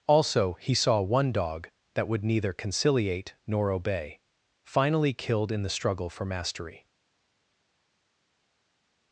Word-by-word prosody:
Also 150 - +4
he 130 - -1
saw 110 -3 +4
one 130 +7 +2
dog, 85 -7 -3 0.3
that - - -1
would 110 -1 -2
neither 110 -3 0
conciliate 100 -1 0
nor 105 -1 0
obey, 95 -2 -3 0.4
finally 145 +2 +2
killed 115 -3 -2
in 110 -2 -2
the 95 - -3
struggle 90 -2 -2
for 90 +3 -8
mastery. 90 -4 -6
105 Hz, 120 wpm, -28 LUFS, 95-125 Hz, 0.4 s, Also